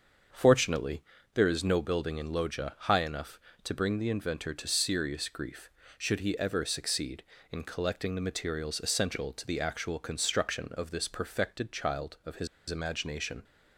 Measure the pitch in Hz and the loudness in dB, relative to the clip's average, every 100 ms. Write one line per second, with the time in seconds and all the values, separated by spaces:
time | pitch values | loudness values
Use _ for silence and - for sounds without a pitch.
0 | _ _ _ - 131 127 - 80 65 71 | _ _ _ 6 8 8 6 0 -2 -6
1 | - - _ - 95 82 92 87 76 87 | -10 -20 _ 4 6 6 4 4 4 0
2 | 80 78 76 82 80 - 71 - - 98 | 0 -4 -2 0 0 -2 -6 -4 4 4
3 | 80 73 - - - - - 82 98 104 | 4 -4 -8 -14 -20 -16 -8 0 2 2
4 | 113 107 87 78 80 76 - - - 90 | 0 0 -2 -4 -4 -6 -2 0 2 2
5 | 73 73 - - 67 - - _ - - | 0 -2 -6 -4 -6 -8 -20 _ -20 -8
6 | - 95 101 - 98 92 73 - - - | -2 0 0 0 0 0 0 -2 -2 -2
7 | 67 - - - - 82 82 - 90 - | -2 -8 -16 -20 -10 -8 -6 -2 0 0
8 | 95 92 92 - 85 78 76 - - - | -2 0 -2 -2 -2 -2 -4 -4 0 2
9 | 95 - 73 - - 85 80 - - 82 | 2 0 -4 -6 -6 -2 -2 -2 -4 -4
10 | - 80 - 104 - - 80 - 82 82 | -4 -2 2 2 0 -2 -6 -6 -4 -4
11 | - - - - 95 - - - 82 71 | -4 -4 -4 -2 -2 -2 -6 -2 -2 -2
12 | 73 - 80 - 85 _ - 82 82 78 | -6 -10 -12 -6 -8 _ -8 -4 -2 -4
13 | 80 73 - 60 - _ _ | -4 -4 -6 -8 -14 _ _